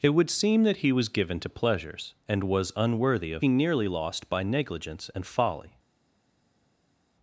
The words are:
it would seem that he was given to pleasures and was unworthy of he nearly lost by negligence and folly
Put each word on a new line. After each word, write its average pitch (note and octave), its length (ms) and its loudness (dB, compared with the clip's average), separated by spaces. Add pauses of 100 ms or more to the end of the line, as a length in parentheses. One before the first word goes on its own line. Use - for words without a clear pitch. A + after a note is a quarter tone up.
it D3 80 6
would D#3+ 220 4
seem A3 320 4
that G#3 140 2
he C#3 140 2
was B2 180 2
given F2 320 -2
to F2+ 80 -8
pleasures F2+ 640 -4 (120)
and G2+ 160 0
was F#2+ 320 0
unworthy A2+ 580 0
of D#2+ 100 -4
he C#3+ 100 2
nearly C3 400 2
lost E2 400 -4
by F#2 120 0
negligence F#2+ 720 -4
and F#2 140 -8
folly G2 460 -2 (1500)